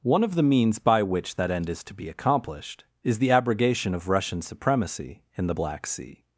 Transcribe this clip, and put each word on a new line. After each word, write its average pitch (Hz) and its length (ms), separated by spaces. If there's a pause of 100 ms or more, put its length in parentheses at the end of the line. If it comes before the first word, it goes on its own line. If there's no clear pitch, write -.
One 156 200
of 208 100
the 165 80
means 123 380
by 113 240
which 92 320
that 90 160
end 85 180
is 82 140
to - 100
be 98 160
accomplished 120 760 (180)
is 113 160
the 127 100
abrogation 120 640
of 87 160
Russian 92 320
supremacy - 800 (160)
in 92 80
the 85 80
Black 80 380
Sea." - 360 (120)